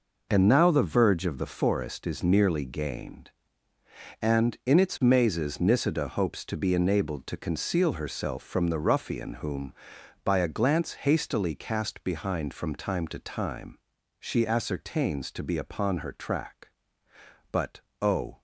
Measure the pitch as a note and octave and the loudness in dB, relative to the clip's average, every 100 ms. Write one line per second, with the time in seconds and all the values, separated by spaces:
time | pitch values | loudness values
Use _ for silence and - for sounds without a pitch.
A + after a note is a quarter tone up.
0 | _ _ _ G2+ G2 C#3 F3 D3 F2+ A#2+ | _ _ _ 4 6 6 6 4 2 4
1 | A2+ F2+ F2+ C2+ D2+ - C3 D2+ A#1+ - | 4 4 0 -4 -8 -2 0 0 -4 -6
2 | F2 D2+ F2 G2 G2+ D#2 C2+ C#2+ D2 A#1 | -6 -2 2 4 4 2 -4 -4 -4 -6
3 | G1+ - - _ _ _ _ _ _ - | -10 -16 -20 _ _ _ _ _ _ -20
4 | - - A2 A2+ A#2 - - D#3 F#3+ - | -20 -4 2 2 2 -2 2 4 4 2
5 | B2 B2+ A#2+ E2+ D2 C#2+ F2 B2+ G#2+ D#2+ | 4 6 4 0 -4 0 2 2 0 -2
6 | D2 - F#2+ - - E2 F#2 F2+ F2+ G#2 | -4 0 -2 -2 -8 -2 0 2 2 2
7 | D2+ D2 - - - D#2 - E3+ F3+ E2+ | 0 -6 -6 -8 -4 -4 -2 0 0 -2
8 | D2 - D#2+ C2 - F#2 F2 D#2+ E2 C#3+ | -6 -4 -4 -6 -4 -2 0 0 2 0
9 | - B1 A1 A1+ D2+ C#2 C2+ - - - | -2 -8 -8 -6 -6 -4 -8 -12 -20 -20
10 | - _ - F#2+ F2 D2 B2+ D#3+ E3 - | -20 _ 0 2 0 0 2 2 -2 -4
11 | C#3 D#3 - A#2+ F2+ D2+ - A2 G#2+ - | 0 0 0 -2 0 -4 -4 -4 -4 -6
12 | - E2 A#2+ F2+ D2 - D#2 C#2+ - F#2 | -6 -4 -2 -2 -4 -4 -6 -4 -2 -2
13 | D#2+ - - - F#2 A#1 G1+ - _ _ | -2 -8 -8 -4 -4 -6 -12 -18 _ _
14 | _ _ - A#2+ G#2+ A#2 - F#2 - D#3+ | _ _ -4 -2 0 -2 -2 -6 -4 -2
15 | B2 C#2+ - - D2+ E2 - - G2+ F2 | 0 -2 -6 -6 -2 -2 -4 -4 -2 -2
16 | C#2+ - - F2+ - _ - _ _ _ | -4 -10 -4 -4 -4 _ -20 _ _ _
17 | _ - - _ _ F#2 C#2+ - _ _ | _ -20 -20 _ _ -4 -4 -10 _ _
18 | G#2 E2+ A#1+ - | 0 0 -2 -10